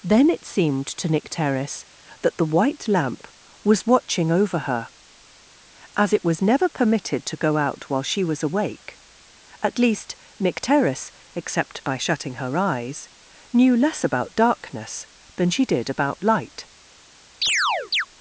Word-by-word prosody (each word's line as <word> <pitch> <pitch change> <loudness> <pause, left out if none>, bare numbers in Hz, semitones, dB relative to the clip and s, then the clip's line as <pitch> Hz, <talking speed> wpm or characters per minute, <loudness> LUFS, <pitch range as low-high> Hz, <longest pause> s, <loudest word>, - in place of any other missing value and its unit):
Then 225 - +6
it - - -5
seemed 145 -7 0
to 175 - -4
Nycteris 145 -3 -2 0.4
that - - +1
the 165 - +2
white 200 - +1
lamp 175 - 0 0.4
was 210 0 +4
watching 210 -9 +3
over 180 0 +2
her. 125 -5 -3 1.1
As 205 0 +3
it 210 - +2
was 165 0 0
never 260 - +4
permitted 225 - 0
to 160 - -4
go 155 -1 +1
out 145 -2 -2
while 135 -2 0
she 190 +8 -1
was 160 -3 -3
awake 195 +7 -3 0.7
at - - -1
least 240 -4 +1 0.2
Nycteris, 210 - +1 0.2
except - - -4
by 135 - -2
shutting 140 -1 -3
her 130 +4 -3
eyes, 140 -8 -2 0.4
knew 250 0 +6
less 300 +6 +1
about - - -1
darkness 230 +1 -1 0.3
than 180 -1 +1
she 265 +9 +3
did 120 - -1
about 140 +5 -2
light. 225 +1 0
175 Hz, 140 wpm, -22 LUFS, 145-225 Hz, 1.1 s, Then